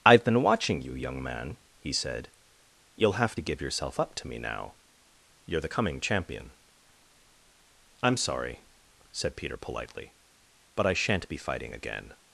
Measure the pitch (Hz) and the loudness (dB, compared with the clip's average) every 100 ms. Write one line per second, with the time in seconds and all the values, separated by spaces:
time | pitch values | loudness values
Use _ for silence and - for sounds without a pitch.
0 | 113 120 120 117 175 220 - 80 65 64 | 12 10 8 4 4 2 0 -2 -4 -6
1 | 64 65 64 60 65 - - - - 65 | -6 -6 -6 -6 -8 -12 -18 -10 -4 -4
2 | 69 60 - _ _ - _ _ _ - | -4 -6 -10 _ _ -20 _ _ _ 2
3 | 107 98 117 - 78 73 69 - 67 - | 2 4 0 -2 -6 -4 -4 -4 -4 -2
4 | 160 - - 58 57 53 50 - _ _ | -4 -4 -10 -8 -8 -8 -10 -16 _ _
5 | _ _ _ _ - 82 76 - 104 65 | _ _ _ _ -4 -4 -2 -2 -2 -2
6 | - 101 85 55 - - - _ _ _ | 0 -2 -2 -10 -12 -20 -20 _ _ _
7 | _ - - - _ _ _ - - - | _ -20 -20 -20 _ _ _ -20 -20 -2
8 | 123 123 - 64 62 65 - - _ - | 0 2 0 -2 -6 -8 -18 -20 _ -20
9 | - - - - 71 62 - 57 60 - | -14 -6 -6 -6 -10 -8 -8 -8 -8 -14
10 | - _ _ _ _ _ _ - 98 90 | -16 _ _ _ _ _ _ 0 2 2
11 | - 95 - 73 - 62 60 55 57 53 | 2 0 -2 -8 -6 -6 -8 -10 -8 -8
12 | 50 - _ | -12 -20 _